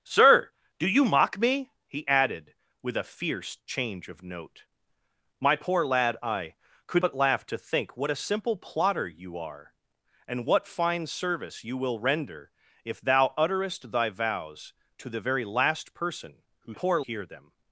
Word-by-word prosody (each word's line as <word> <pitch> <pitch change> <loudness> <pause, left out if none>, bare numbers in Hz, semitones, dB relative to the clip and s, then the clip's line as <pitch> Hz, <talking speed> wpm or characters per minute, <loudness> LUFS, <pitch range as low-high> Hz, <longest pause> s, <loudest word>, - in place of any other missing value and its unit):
Sir! - - +8 0.3
do 165 - +1
you 270 +9 +6
mock 225 - +4
me!" 260 +5 +1
he 145 +1 -8
added, 135 - +2 0.3
with - - -4
a - - -1
fierce - - -5
change 110 -8 -4
of 90 - -15
note. 90 -3 -13 0.7
"My 140 +3 +5
poor 175 +4 0
lad, 125 -3 +2
I 110 -8 -4 0.3
could 175 0 +2
but 180 - +1
laugh 135 0 +2
to - - -5
think - - -3
what 140 +3 -2
a 145 - 0
simple 215 - -2
plotter 195 +2 -1
you 85 +1 -13
are, 85 -1 -11 0.5
and 125 0 -5
what 200 - +3
fine 170 -4 -1
service 175 +1 -4
you 120 +3 -7
will 125 -3 -3
render 130 - -2 0.3
if - - -7
thou 135 0 +4
utterest 190 +4 -1
thy 115 -2 +1
vows 100 -7 -5 0.3
to 130 - -10
the 115 -1 -5
very 130 0 -1
last 125 +9 0
person 170 - -7 0.2
who 110 - -14
poor 180 +10 0
hear 115 -6 -7
them! 85 - -19
135 Hz, 165 wpm, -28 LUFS, 115-175 Hz, 0.7 s, Sir